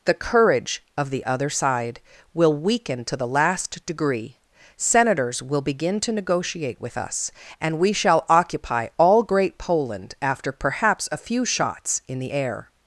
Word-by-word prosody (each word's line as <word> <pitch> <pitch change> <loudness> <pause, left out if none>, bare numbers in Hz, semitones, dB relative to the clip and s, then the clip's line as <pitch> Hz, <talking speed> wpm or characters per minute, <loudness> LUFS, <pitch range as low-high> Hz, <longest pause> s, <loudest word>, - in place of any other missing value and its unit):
"The 175 - +4
courage 230 -1 +3
of 145 -1 -3
the 130 - -4
other 130 +2 -1
side 125 -5 -1 0.3
will 165 -1 +4
weaken 150 - -2
to 140 - -3
the 130 -3 -4
last 165 +6 0
degree, 140 -8 -4 0.4
senators 205 - +3
will 145 +2 -2
begin 160 +8 -2
to 235 - -1
negotiate 180 - -3
with - - -9
us, - - -3 0.3
and 160 0 -2
we 190 +4 +3
shall 165 -5 +4
occupy 155 -9 +2
all 190 +8 +7
Great 195 -2 +1
Poland 125 - -3
after 135 0 -2
perhaps 145 - +1
a 150 - -3
few 245 +7 -3
shots - - 0
in 130 0 -7
the 130 0 -7
air." 130 -6 -4
150 Hz, 160 wpm, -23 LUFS, 130-185 Hz, 0.4 s, all